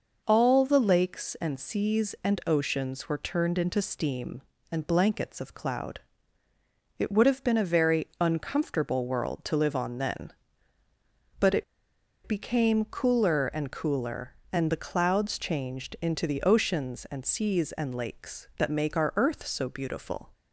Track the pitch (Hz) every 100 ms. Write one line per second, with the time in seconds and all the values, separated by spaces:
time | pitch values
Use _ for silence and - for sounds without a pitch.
0 | _ _ - 220 247 262 269 285 208 180
1 | 185 - - - 165 135 - 202 208 220
2 | 208 - 202 202 - 151 139 139 131 131
3 | - 147 - 175 170 175 175 208 - -
4 | 151 127 120 131 _ _ _ 160 151 165
5 | 202 - - - 135 - 139 127 - -
6 | _ _ _ _ _ _ _ _ _ _
7 | 202 208 240 262 - 226 185 165 160 160
8 | - _ 170 165 - 285 294 - 147 131
9 | 123 127 113 65 - 151 151 139 120 123
10 | 135 - 78 - _ _ _ _ _ _
11 | _ _ _ - 196 185 _ _ _ _
12 | _ _ - 208 - 240 226 220 214 -
13 | 247 247 196 151 135 156 139 - 151 139
14 | 117 - 127 - - 170 160 156 - 180
15 | 175 190 208 - - 156 127 131 - -
16 | 165 160 151 139 180 220 - 160 131 123
17 | - 139 - - 214 185 156 - 143 123
18 | 117 - - - - - 147 151 151 165
19 | 156 - 269 - - - 127 - 135 -
20 | - - - _ _